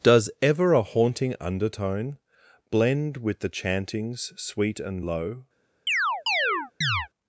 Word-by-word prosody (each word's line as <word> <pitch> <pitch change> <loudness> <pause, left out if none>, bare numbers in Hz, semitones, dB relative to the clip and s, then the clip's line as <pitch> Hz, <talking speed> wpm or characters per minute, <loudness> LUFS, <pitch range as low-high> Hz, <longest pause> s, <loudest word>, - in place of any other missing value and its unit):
Does 120 -3 +8
ever 160 +6 +5
a - - +7
haunting 120 +4 +1
undertone 100 - -3 0.5
Blend 135 +6 +2
with 110 -5 -4
the - - -2
chantings 105 +6 -4
sweet 105 0 -3
and 95 -3 -7
low 85 +9 -5
110 Hz, 100 wpm, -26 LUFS, 100-125 Hz, 0.5 s, Does